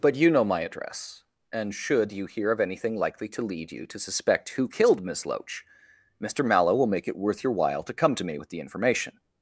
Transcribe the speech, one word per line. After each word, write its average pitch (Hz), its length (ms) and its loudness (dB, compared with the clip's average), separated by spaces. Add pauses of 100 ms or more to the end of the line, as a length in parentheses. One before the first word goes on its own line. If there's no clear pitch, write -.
But 143 140 4
you 160 160 6
know 135 120 6
my 92 180 2
address, - 640 -10 (260)
and 107 240 -6
should 107 360 0
you 98 140 -6
hear 104 260 -2
of 110 80 0
anything 107 380 -2
likely 92 320 -2
to - 140 -6
lead 87 280 -6
you 76 140 -10
to - 140 -14
suspect - 500 0
who 131 180 -2
killed 156 380 2
Miss 85 220 -6
Loach, - 400 -8 (520)
Mister 98 240 -4
Mallow 95 320 6
will 131 120 4
make 98 200 -2
it 110 120 -6
worth 101 260 -2
your 131 80 0
while 76 320 0
to - 80 -10
come 143 240 2
to 95 80 -6
me 78 140 -4
with - 140 -10
the 85 100 -8
information." 98 600 -2 (220)